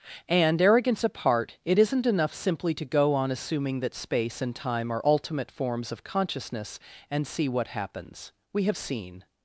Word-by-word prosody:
And, 165 -1 +5
arrogance 230 +3 +6
apart, 120 - +1
it 180 +3 +2
isn't 245 +4 +4
enough 165 -10 +2
simply 175 -3 -1
to 155 - -7
go 145 +1 +3
on 135 -1 +1
assuming 130 0 -3
that 125 - -3
Space 115 +2 -3
and 125 -2 -3
Time 120 -4 -3
are 115 -1 -3
ultimate 150 -2 +1
forms 120 -3 -4
of 115 - -9
consciousness 135 - -4 0.3
and 145 0 -1
see 150 +2 -2
what 125 -2 -2
happens. - - -8 0.2
We 205 - 0
have 210 +2 0
seen. 95 -8 -7
145 Hz, 170 wpm, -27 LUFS, 125-180 Hz, 0.3 s, arrogance